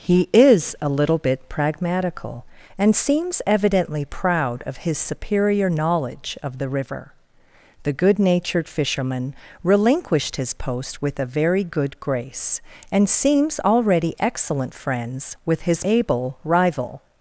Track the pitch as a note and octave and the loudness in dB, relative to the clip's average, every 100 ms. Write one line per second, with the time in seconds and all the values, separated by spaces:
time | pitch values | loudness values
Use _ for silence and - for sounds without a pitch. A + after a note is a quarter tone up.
0 | - F3+ F3+ A3 C#4 G3 - - D3 C#3 | 4 2 6 6 8 6 2 -6 -2 0
1 | D3 D#3+ C3 C3 - - D3+ D3+ F3 F#3 | 2 2 0 -2 -4 -2 -2 -2 -2 -2
2 | F#3 - A2 A#2+ - - - - G#3 G#3 | -2 -6 -12 -12 -16 -20 -18 0 2 2
3 | - D4+ F4+ - - G#3 G3+ F#3+ E3 D3+ | 0 0 0 -4 0 2 2 2 0 -4
4 | C#3+ - F#3 E3+ C3+ A#2+ - C3 E3+ D3+ | -6 -4 0 0 0 -4 -8 -6 -4 -4
5 | - - - G3+ G#3 G3+ F#3+ D#3+ D#3+ E3+ | -6 -8 -2 0 2 2 0 0 0 0
6 | B2+ C3+ - - C#3 B2+ C#3 C3+ C3+ C3+ | -2 -8 -12 -8 -8 -6 -4 -4 -4 -10
7 | C#3 - _ _ _ - - _ D3 C#3 | -12 -20 _ _ _ -20 -20 _ -4 2
8 | F#3 G3+ F#3+ F3+ - F3 D#3 - C#3+ - | 2 4 4 2 0 -4 -2 -4 -2 -2
9 | C3 B2+ C3 - - - E3+ G3+ G#3+ D#4+ | -2 -4 -6 -10 -20 -6 2 4 4 0
10 | - D3+ - - B2+ - - B2 B2+ - | 0 -2 0 -6 -6 -6 -6 -6 -8 -6
11 | C#3+ - B2+ C#3+ D#3+ F#3 F3+ D#3 D#3 - | -6 -4 -4 0 0 0 0 -2 -2 -4
12 | - B2+ B2+ - - - - - - G3 | -4 -4 -4 -12 -10 -10 -12 -20 -2 0
13 | G3+ - C#4 C#4+ D4+ - G3 A#3 A3 E3+ | 2 2 2 2 2 0 2 2 4 2
14 | E3 - A3+ - - C#3+ C3 - - B2 | 2 -2 -4 -4 -4 -4 -4 -6 -4 -4
15 | A#2 C3 - - - E3 - E3 G3 A3+ | -4 -8 -12 -8 -2 0 0 0 2 0
16 | - B2 B2+ - D#3 F3 F3+ D3+ A#2+ C3+ | 2 -2 -2 -8 0 2 2 0 -8 -10
17 | _ _ | _ _